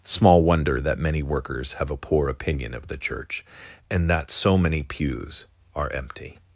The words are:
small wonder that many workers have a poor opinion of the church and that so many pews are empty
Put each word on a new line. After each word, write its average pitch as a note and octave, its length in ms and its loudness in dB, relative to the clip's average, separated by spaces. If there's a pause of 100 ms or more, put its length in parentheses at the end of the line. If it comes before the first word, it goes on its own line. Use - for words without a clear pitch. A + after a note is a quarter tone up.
small F2+ 380 8
wonder D2+ 400 2
that D2 160 -2
many D#2 240 -2
workers C#2 520 -6
have C#2+ 180 -6
a C#2 60 -4
poor D2 300 0
opinion C2 460 -6
of A1+ 140 -14
the - 100 -10
church - 480 -10 (440)
and E2+ 200 2
that E2 220 0
so F#2+ 260 4
many D#2+ 240 2
pews - 640 -6 (300)
are D2 180 -4
empty - 480 -12 (140)